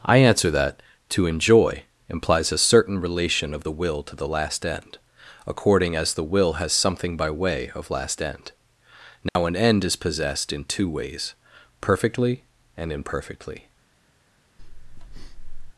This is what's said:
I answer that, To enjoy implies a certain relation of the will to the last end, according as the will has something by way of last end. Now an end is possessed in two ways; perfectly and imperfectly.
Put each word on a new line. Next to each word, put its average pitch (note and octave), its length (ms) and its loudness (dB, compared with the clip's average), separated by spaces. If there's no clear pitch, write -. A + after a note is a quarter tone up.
I A#2+ 140 6
answer B2 340 6
that, C#2+ 300 0
To F2+ 180 2
enjoy E2 560 4
implies E2 420 0
a F2+ 60 -2
certain G#2 400 6
relation F2 560 -2
of D2+ 120 -10
the D#2+ 80 -4
will D#2 320 -4
to - 120 -14
the C#2+ 120 -6
last D2+ 380 -4
end, - 340 -8
according F2+ 500 2
as D#2 180 -2
the E2+ 80 -4
will E2+ 320 2
has D#2+ 180 -4
something F2 440 -2
by D#2 140 -2
way D#2 440 -2
of - 160 -12
last C2+ 320 -6
end. - 300 -8
Now F2 200 0
an E2+ 120 0
end G#2 280 4
is F2 120 0
possessed D#2 560 -4
in C#2+ 100 -6
two F#2+ 260 -2
ways; C#2 460 -8
perfectly B2 640 0
and E2 160 -6
imperfectly. - 800 -10